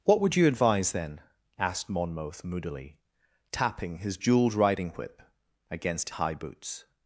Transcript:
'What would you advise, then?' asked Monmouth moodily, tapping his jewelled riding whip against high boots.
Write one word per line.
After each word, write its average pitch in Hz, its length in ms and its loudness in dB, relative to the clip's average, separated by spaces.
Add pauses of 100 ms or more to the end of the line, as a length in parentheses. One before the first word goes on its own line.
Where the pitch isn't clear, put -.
'What 208 160 6
would 196 160 0
you 175 120 8
advise, 113 460 4
then?' 76 280 -6 (380)
asked 90 280 -2
Monmouth 82 560 -6
moodily, 73 540 -8 (540)
tapping 95 480 -4
his 95 180 -6
jewelled 120 380 2
riding 101 360 2
whip - 300 -12 (480)
against 85 420 -4
high 80 240 -4
boots. - 540 -12 (180)